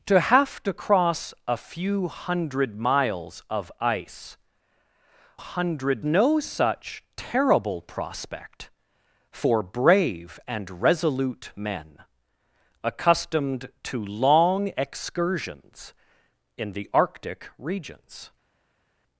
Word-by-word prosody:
To 195 -2 +7
have 260 +10 +4
to 195 - -1
cross 175 -5 +2
a 120 - +1
few 185 - -3
hundred 145 - -2
miles 125 -7 0
of - - -4
ice - - -3 1.0
hundred 150 -6 -2
no 220 - +4
such - - -2
terrible 240 - +2
prospect 85 - -10 0.6
for 115 -2 +1
brave 120 - +3
and 95 -4 -7
resolute 135 -7 +1
men 95 -8 -7 0.8
accustomed 150 -6 +1
to 120 -4 -5
long 160 - +4
excursions 170 - -4 0.6
in 105 -3 -6
the 100 0 -8
Arctic - - 0
regions. 170 +3 -9
145 Hz, 90 wpm, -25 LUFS, 110-180 Hz, 1.0 s, To